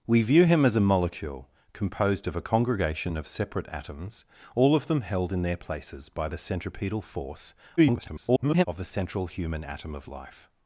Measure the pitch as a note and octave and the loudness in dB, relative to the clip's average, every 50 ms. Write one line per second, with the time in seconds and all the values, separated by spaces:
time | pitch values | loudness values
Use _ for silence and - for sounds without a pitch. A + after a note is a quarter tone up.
0 | _ - A#2 A#2 A2+ G#2+ C#3 E3 F3+ E3 E3+ D#3 C#3+ B2 G#2 A2+ G2+ G2 G2 F#2 | _ 4 4 4 6 6 6 8 8 8 6 6 6 6 6 4 4 6 6 4
1 | F2 E2+ - - E2 D2+ C#2 C2 C2 _ _ _ _ _ _ - G#2 F#2 - - | 4 0 -2 -6 -8 -8 -8 -10 -14 _ _ _ _ _ _ -4 -4 -4 0 0
2 | G#2 G2 G2 F#2+ - F2 D2+ E2+ - - A#2 A2+ A#2+ A#2 A#2+ F#2+ F2+ D#2 D#2+ - | 2 2 2 0 -2 -4 -6 -6 -2 0 0 2 2 0 0 0 0 -2 -2 -4
3 | - F2 E2 D#2 D2+ - - - G#2 - - F#2+ E2 - D2+ D2 - - D2 C#2+ | -4 -4 -4 -4 -6 -8 -6 -6 -6 -4 -4 -8 -6 -6 -10 -10 -10 -12 -12 -12
4 | F2 G2+ - - - _ _ - - - - A#2+ B2+ C#3 D3+ D3 C3+ - D#3+ C#3+ | -10 -10 -12 -14 -16 _ _ -20 -20 -8 0 2 4 4 4 2 2 0 -2 -2
5 | G#2 - G2+ F#2 F#2 E2+ F#2+ F2+ F2 F2 F2 - - - D#2+ D2+ - - - C#2 | -2 -2 -2 -2 0 0 -2 -2 0 -2 -4 -4 -6 -10 -8 -8 -8 -12 -14 -14
6 | - - _ D#2+ D#2+ D#2 D#2 D#2 - - G2 F2 - F#2+ - - G#2 F#2+ G#2 A2 | -14 -10 _ -6 -6 -6 -6 -8 -6 -4 -6 -4 -6 -8 -8 -6 -6 -4 -4 -6
7 | - - - F2 C#2 C2+ D2+ - - - - _ - - _ - D#3+ C3+ A#2 - | -8 -8 -10 -8 -8 -8 -12 -12 -12 -14 -14 _ -20 -4 _ 4 6 6 4 0
8 | - - D#2 - - - B2 - - C#3+ D#3+ F3 F3+ - E2 F2 F#2 - - G2+ | -4 -12 -12 -8 0 0 2 2 2 2 2 2 2 2 -2 -6 -8 -6 -4 -4
9 | F2+ F2 - G2+ F#2+ F2+ - - E2+ D#2+ D#2+ D#2 D#2 C#2+ D2 - - D#2+ D2 C#2+ | -4 -2 -2 -4 -4 -4 -4 -6 -4 -4 -4 -6 -6 -10 -12 -10 -10 -10 -10 -10
10 | - - C#2 C#2 C2 - - - - _ _ _ _ | -12 -12 -14 -14 -14 -16 -20 -20 -20 _ _ _ _